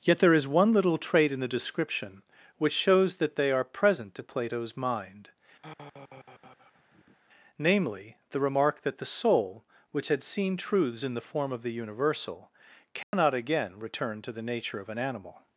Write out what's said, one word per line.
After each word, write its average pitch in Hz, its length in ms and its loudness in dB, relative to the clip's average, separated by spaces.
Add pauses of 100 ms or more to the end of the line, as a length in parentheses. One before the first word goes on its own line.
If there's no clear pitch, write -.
Yet 170 180 4
there 175 140 8
is 147 140 4
one 180 260 4
little 185 240 4
trait 156 340 2
in 131 100 -6
the 127 60 -4
description 117 720 -6 (360)
which 151 160 0
shows 190 440 4
that 151 180 -2
they 139 160 2
are 131 120 2
present 127 500 0
to - 100 -14
Plato's 117 540 -6
mind, 104 520 -6 (2250)
namely, 143 580 0 (140)
the 139 80 -2
remark 139 420 2
that 135 160 -4
the 131 80 -10
soul, 113 580 0 (280)
which 143 160 -4
had 143 160 0
seen 190 340 -4
truths 135 460 0
in 131 100 -4
the 117 80 -4
form 139 320 -6
of 117 80 -8
the 120 120 -6
universal, 113 800 -4 (440)
cannot 156 400 0
again 120 420 -2
return 110 460 -6
to - 80 -10
the 113 120 -10
nature 117 360 -6
of 98 100 -10
an 110 100 -8
animal. 113 440 -8 (140)